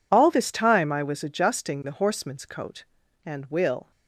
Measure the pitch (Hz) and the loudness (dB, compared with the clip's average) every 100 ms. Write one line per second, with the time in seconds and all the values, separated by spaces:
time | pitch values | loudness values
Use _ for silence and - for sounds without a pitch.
0 | _ 208 311 285 - - 226 214 151 147 | _ 6 6 4 -2 0 2 4 2 -2
1 | 143 147 156 - 180 247 - 143 139 139 | -2 -4 -6 0 0 0 -6 -8 -8 -2
2 | 202 208 143 131 - - 92 - - _ | -2 -2 -10 -12 -14 -12 -12 -14 -20 _
3 | _ _ 165 143 139 156 175 127 - _ | _ _ -12 -12 -6 -2 0 -2 -8 _